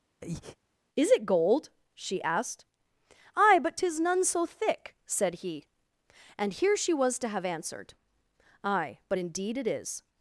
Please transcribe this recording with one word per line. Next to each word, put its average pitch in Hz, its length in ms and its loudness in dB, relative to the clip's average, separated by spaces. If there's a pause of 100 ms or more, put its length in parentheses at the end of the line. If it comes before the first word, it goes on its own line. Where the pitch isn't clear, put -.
(920)
"Is 320 160 2
it 494 140 6
gold?" 190 460 2 (240)
she - 280 -6
asked. 170 440 -4 (680)
"Ay, 392 280 6
but 320 160 -2
'tis 330 240 -2
none 359 240 2
so 339 240 0
thick," - 580 -6
said 175 400 -2
he. 156 200 -8 (720)
And 202 160 -2
here 392 240 2
she 359 200 0
was 254 240 0
to 240 100 -4
have 208 160 -4
answered: - 480 -8 (680)
"Ay, 180 340 -2 (100)
but 190 120 0
indeed 190 400 -4
it 262 100 -4
is." - 380 -6 (160)